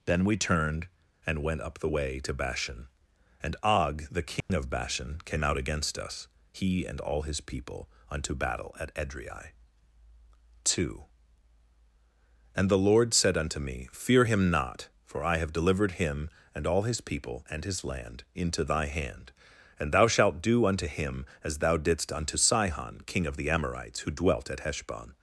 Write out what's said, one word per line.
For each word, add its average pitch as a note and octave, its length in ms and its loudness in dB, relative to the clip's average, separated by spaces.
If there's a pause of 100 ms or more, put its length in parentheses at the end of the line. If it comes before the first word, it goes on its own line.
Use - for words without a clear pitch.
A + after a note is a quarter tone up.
Then F2+ 200 4
we G#2 120 4
turned, D#2+ 500 0 (380)
and D#2 180 -2
went D#2+ 180 -2
up - 180 -10
the D#2+ 100 -2
way C#2 340 0
to C#2+ 120 -6
Bashan; B1+ 560 -6 (540)
and D#2+ 200 -4
Og D#2 480 2
the E2 120 -2
king - 320 -4
of C2+ 160 -2
Bashan B1+ 540 -4
came D2+ 200 -2
out D2+ 120 2
against D2+ 420 -4
us, - 300 -10 (240)
he F#2 320 0
and - 160 -8
all D2 220 -2
his D#2 180 -4
people, G1+ 480 -10 (220)
unto D2 240 -4
battle B1+ 440 -4
at - 160 -8
Edrei. - 560 -8 (1120)
Two B1+ 400 -2 (1500)
And F#2+ 160 4
the G2 80 8
LORD A2 360 6
said F2+ 240 4
unto D#2 220 -2
me: B1+ 320 -8
'Fear B2 320 6
him G2 260 4
not; C2+ 380 -2 (160)
for - 200 -6
I E2 140 2
have D#2+ 140 -2
delivered F#2 400 4
him, D2+ 380 -2 (240)
and D2+ 120 -6
all F2+ 160 2
his A#2 180 -2
people, A#1+ 480 -8
and D#2 160 -6
his G2 200 -6
land, B1 400 -8 (100)
into F2 300 -2
thy D2+ 220 0
hand; C#2+ 460 -8 (460)
and D2+ 140 -2
thou G2+ 160 8
shalt F#2+ 340 4
do A#2 240 4
unto G2 220 2
him C2 360 -4 (200)
as D2+ 140 -4
thou E2 200 4
didst D#2 340 0
unto D2+ 240 -4
Sihon E2 680 0
king F2+ 220 0
of C#2+ 80 -4
the D2 140 -2
Amorites, B1 500 -2
who - 100 -4
dwelt D#2+ 400 2
at C2+ 100 -6
Heshbon. A1+ 520 -8 (100)